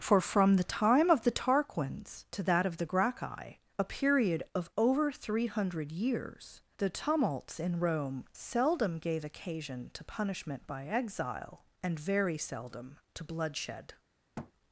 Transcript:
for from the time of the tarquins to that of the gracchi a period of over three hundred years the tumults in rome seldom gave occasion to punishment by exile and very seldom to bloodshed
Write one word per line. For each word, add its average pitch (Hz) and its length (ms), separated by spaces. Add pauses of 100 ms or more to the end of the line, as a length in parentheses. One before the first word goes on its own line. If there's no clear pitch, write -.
for 196 180
from 196 360
the 180 80
time 262 480
of 339 100
the 247 100
tarquins 147 1000
to - 120
that 175 220
of 170 120
the 170 100
gracchi 185 720 (160)
a 202 80
period 254 600 (100)
of 175 220
over 262 340
three 226 360
hundred 175 440
years 190 720 (160)
the 196 140
tumults 254 680
in 175 220
rome 147 540
seldom 240 640
gave 160 260
occasion 151 720
to - 100
punishment - 600
by 135 180
exile 170 800 (180)
and 170 160
very 185 380
seldom 123 600 (160)
to 160 100
bloodshed 156 720 (760)